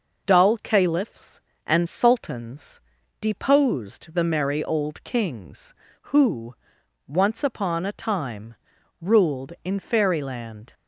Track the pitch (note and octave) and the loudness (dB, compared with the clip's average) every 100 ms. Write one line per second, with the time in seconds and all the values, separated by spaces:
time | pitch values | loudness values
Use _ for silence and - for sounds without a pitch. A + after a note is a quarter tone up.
0 | _ _ - F3+ G3 A3+ - G#3+ F3+ E3 | _ _ 4 6 6 2 2 2 2 0
1 | G#3+ - - - _ _ - E3+ F3 - | -4 -10 -18 -20 _ _ 0 0 0 4
2 | A#3+ B3 - B2 A#2 C#3 - - _ _ | 4 4 -2 -8 -8 -12 -16 -20 _ _
3 | _ _ G#3+ G#3 - C#4+ C#4 D3 G2+ - | _ _ -4 -2 2 4 4 0 -6 -14
4 | - E3 E3+ D#3 C#3+ D3 - D#3 D3 - | -6 -2 0 0 0 -2 -2 -2 -2 -6
5 | - B3 G3 A#2 E2 - - _ _ _ | -4 -2 -2 -4 -12 -16 -18 _ _ _
6 | - D4 C4 B2 A2+ - _ _ _ _ | 0 2 2 0 -8 -14 _ _ _ _
7 | - D#3 G3+ - C#4 - F#3+ E3 F#3+ - | -6 0 0 0 -4 -2 -2 -2 -4 -6
8 | - F#3+ C3+ G#2 A2 - _ _ _ _ | -4 -2 -4 -8 -12 -18 _ _ _ _
9 | E3+ A3 E3+ C3 C3 - F3+ G3 - A3+ | 2 4 4 -2 -8 -10 -6 -6 -2 0
10 | G3 E3 C#3 B2 A#2 G#2+ A#2 _ | 2 0 -4 -6 -8 -12 -16 _